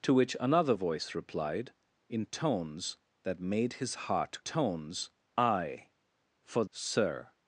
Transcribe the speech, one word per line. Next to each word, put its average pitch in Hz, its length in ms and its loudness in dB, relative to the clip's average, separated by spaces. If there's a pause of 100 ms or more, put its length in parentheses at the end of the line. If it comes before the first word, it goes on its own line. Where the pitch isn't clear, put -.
to 147 120 4
which 127 260 6
another 139 340 4
voice 87 420 0
replied, 85 580 -4 (360)
in 110 180 -4
tones 92 720 -2 (260)
that 90 160 -4
made 107 340 0
his 127 200 -6 (120)
heart 85 340 -2
tones," 90 720 -4 (260)
Aye, 95 520 0 (540)
for 113 280 0
sir." 76 640 0 (140)